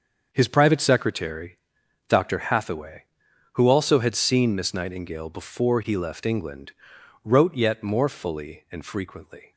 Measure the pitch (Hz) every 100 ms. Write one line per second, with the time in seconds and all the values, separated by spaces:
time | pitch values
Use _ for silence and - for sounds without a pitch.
0 | _ _ _ - 123 147 151 151 - 127
1 | 113 - 82 78 87 _ _ _ _ _
2 | _ 104 92 92 - 117 - 80 78 78
3 | _ _ _ _ _ - 123 139 147 143
4 | 117 - - 127 120 98 87 95 90 90
5 | 85 80 80 87 - - 120 120 107 101
6 | 85 - 113 113 78 69 69 _ - -
7 | - _ 107 127 175 143 110 110 104 107
8 | 139 - 90 78 76 76 _ 87 - 104
9 | 92 90 78 - -